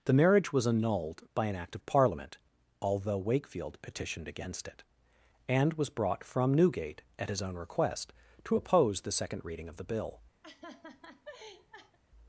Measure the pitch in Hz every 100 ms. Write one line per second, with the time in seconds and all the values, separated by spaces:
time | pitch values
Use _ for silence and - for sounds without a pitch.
0 | - 135 170 202 - 139 120 113 113 101
1 | 78 82 - - 110 95 85 104 - 139
2 | 127 78 71 - _ _ _ _ 98 101
3 | 101 101 98 135 - 92 76 - - -
4 | - - 76 - 90 - - - - _
5 | _ _ _ _ - 131 147 156 143 -
6 | 98 92 - 131 127 143 180 107 78 -
7 | _ - 101 98 95 90 85 - 139 -
8 | - - - - - 226 - 180 120 95
9 | - - 101 98 85 82 82 80 92 113
10 | 87 - - _ - - 330 - 320 247
11 | 330 - 587 508 440 370 _ 415 - _
12 | _ -